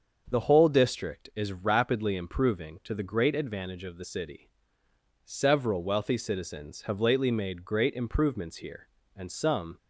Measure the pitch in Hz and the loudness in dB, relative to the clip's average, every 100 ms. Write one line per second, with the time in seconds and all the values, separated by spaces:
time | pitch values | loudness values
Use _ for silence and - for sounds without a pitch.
0 | _ _ - 120 - 147 165 139 127 - | _ _ -4 -2 6 8 8 6 4 0
1 | 87 71 - - 104 90 101 107 123 117 | -8 -10 -12 -6 -4 -2 2 2 2 0
2 | 107 95 87 - 131 90 80 76 - 101 | 0 -2 -4 0 0 0 -8 -14 -8 -6
3 | 95 110 131 143 139 101 92 90 92 85 | -4 0 0 0 -4 -6 -8 -8 -10 -10
4 | 90 98 80 69 _ _ _ _ _ _ | -8 -6 -8 -12 _ _ _ _ _ _
5 | _ _ - - 139 147 120 92 87 104 | _ _ -16 0 2 2 2 -2 0 0
6 | - 120 - 95 85 78 73 - - 101 | 0 -2 -2 -4 -4 -10 -12 -12 -6 0
7 | 113 131 131 113 98 90 90 107 131 127 | 2 4 2 0 -2 -6 -2 0 2 0
8 | 117 - 151 131 85 - 71 - - _ | -4 0 0 0 -8 -8 -12 -14 -20 _
9 | _ 101 92 - 156 127 82 - | _ -14 -12 -2 0 0 -4 -12